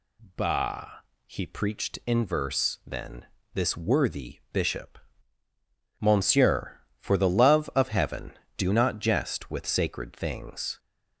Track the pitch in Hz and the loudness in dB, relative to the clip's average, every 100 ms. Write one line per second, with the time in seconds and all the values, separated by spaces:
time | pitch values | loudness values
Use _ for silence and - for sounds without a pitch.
0 | _ _ 104 - 92 73 62 - - - | _ _ -16 -4 0 0 -2 -4 -10 -18
1 | _ _ _ - 90 - 104 104 - - | _ _ _ -6 -6 -2 -2 -2 -8 -6
2 | - 117 101 80 69 - - - - 64 | -2 0 0 -2 -2 -2 -4 -6 -8 -8
3 | 53 60 - _ _ 95 90 - 82 143 | -8 -12 -16 _ _ -4 -2 -2 0 2
4 | 123 76 60 - _ 98 87 - - - | 2 -2 -10 -14 _ -2 -2 -4 -10 -20
5 | - _ _ _ _ _ _ _ _ _ | -20 _ _ _ _ _ _ _ _ _
6 | 104 104 - 139 117 64 - - _ _ | 4 4 4 4 4 4 -4 -18 _ _
7 | - 98 92 95 131 156 156 131 127 107 | 0 2 4 6 6 4 2 0 2 0
8 | 73 53 52 - _ - 92 107 123 107 | 0 -4 -10 -16 _ -2 2 2 2 0
9 | 110 98 - - - 73 - - 82 - | 0 0 0 -10 -6 -6 -2 -2 -2 -4
10 | 58 - 78 58 55 - - - _ _ | -10 -6 -4 -4 -8 -10 -10 -10 _ _
11 | _ _ | _ _